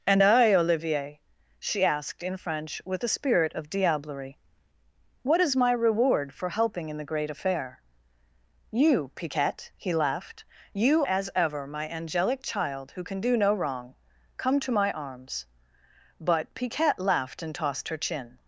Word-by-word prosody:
"And 195 0 +7
I, 215 +1 +8
Olivier?" 160 -4 +1 0.4
she 200 -3 -1
asked 150 -1 0
in 185 +1 -3
French 155 -4 -5
with 185 +2 -4
a 240 - 0
spirit 195 - +2
of 150 -1 -7
diablerie. 150 -7 -1 0.9
"What 315 +7 +4
is 290 -7 +3
my 245 -1 +5
reward 230 - +2
for 180 +4 -5
helping 205 -7 -1
in 150 - -6
the 150 -1 -8
great 150 -1 -1
affair?" 150 -4 -3 0.9
"You, 245 - +3
Piquette!" 155 -4 -2
he 180 - -4
laughed, 165 - -2 0.3
"you 270 +10 +4
as 195 -5 0
ever 150 -5 0
my 150 +2 -6
angelic 175 - -1
child 140 - -3
who 180 - -8
can 195 +1 -6
do 245 +3 +2
no 205 -2 +4
wrong. 130 -7 -4 0.4
Come 265 +2 +2
to 260 - -4
my 200 -2 +3
arms." 130 - -7 0.7
But 165 -1 0
Piquette 270 +2 0
laughed 170 -7 0
and 160 -1 -6
tossed 145 -5 -3
her 160 - -4
chin. 125 -5 -4
175 Hz, 155 wpm, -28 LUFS, 150-220 Hz, 0.9 s, I